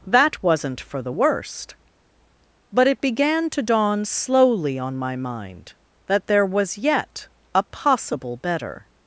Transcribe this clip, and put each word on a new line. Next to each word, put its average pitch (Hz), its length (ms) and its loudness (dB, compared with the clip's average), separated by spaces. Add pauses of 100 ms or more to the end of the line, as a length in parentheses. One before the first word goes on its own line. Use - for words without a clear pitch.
That 254 360 4
wasn't 156 400 0
for - 200 -6
the 123 100 -6
worst; - 640 -2 (960)
but 247 160 4
it 277 140 2
began 294 500 0
to 285 100 -2
dawn 214 440 0
slowly 226 720 2
on 131 180 -4
my 127 200 -4
mind 113 580 -8 (320)
that 196 220 0
there 202 180 4
was 190 320 -2
yet - 500 -2 (260)
a 190 100 4
possible 135 720 -2
better. 127 520 -6 (180)